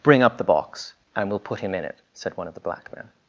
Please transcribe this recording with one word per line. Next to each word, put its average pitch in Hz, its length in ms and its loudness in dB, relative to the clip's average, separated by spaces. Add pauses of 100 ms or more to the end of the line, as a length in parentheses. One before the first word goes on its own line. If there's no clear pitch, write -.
"Bring 139 200 6
up 120 140 4
the - 60 -6
box, - 500 0 (220)
and 101 140 -2
we'll 101 100 -2
put 107 200 -8
him 98 160 -4
in 87 100 -6
it," - 120 -10 (180)
said - 240 -10
one 85 100 -8
of 82 60 -16
the - 60 -18
black - 360 -10
men. - 140 -18 (180)